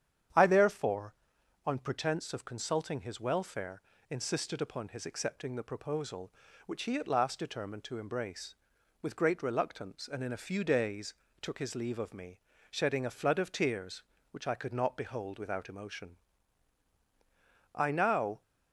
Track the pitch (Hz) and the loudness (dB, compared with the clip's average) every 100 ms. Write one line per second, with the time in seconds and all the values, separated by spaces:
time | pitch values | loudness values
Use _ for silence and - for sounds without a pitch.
0 | _ _ _ 165 185 190 208 - 117 101 | _ _ _ 8 10 10 8 6 0 0
1 | 104 _ _ _ _ _ - 131 147 139 | -4 _ _ _ _ _ -2 -2 -2 0
2 | 160 160 - 131 - 117 - 160 - 143 | 0 0 -4 -8 -8 -8 0 0 0 -6
3 | 95 107 117 170 180 - 92 95 _ _ | -6 -4 0 0 0 -6 -6 -10 _ _
4 | _ 131 - 160 - 156 151 131 104 117 | _ -6 -2 -2 -2 -4 -4 -4 -6 -8
5 | - - - - 139 123 113 127 147 151 | -8 -4 -4 -4 -6 -6 -6 -8 -4 -4
6 | 143 92 92 _ - - - - - 269 | -4 -8 -12 _ -20 -20 -10 -6 -2 -2
7 | - 127 131 - 160 120 101 107 - 117 | 2 4 4 0 -6 -4 -6 -8 -8 -8
8 | 107 120 110 90 - - _ _ _ _ | -4 -2 -2 -6 -12 -14 _ _ _ _
9 | 160 - 165 180 131 123 - - 95 - | -8 2 2 4 0 0 0 -4 -12 -10
10 | - 139 127 117 - 190 165 131 110 101 | -8 -4 -4 -4 -4 -2 4 4 4 -2
11 | 104 - _ _ - - 127 123 117 117 | -10 -12 _ _ -10 -6 -6 -2 -4 -2
12 | 104 101 90 92 _ _ - - 147 139 | -4 -6 -12 -16 _ _ -10 0 2 2
13 | 127 - 147 165 180 - 156 107 92 - | -2 2 2 2 0 2 2 2 -6 -12
14 | _ _ _ - - 120 127 123 127 - | _ _ _ -6 -4 -4 -2 0 0 0
15 | 113 123 98 98 101 95 - 98 104 - | -6 -6 -6 -8 -4 -4 -6 -12 -10 -10
16 | 92 87 _ _ _ _ _ _ _ _ | -12 -18 _ _ _ _ _ _ _ _
17 | _ _ _ _ _ _ _ - 147 151 | _ _ _ _ _ _ _ 0 2 4
18 | 208 196 107 110 _ _ _ | 4 4 2 -2 _ _ _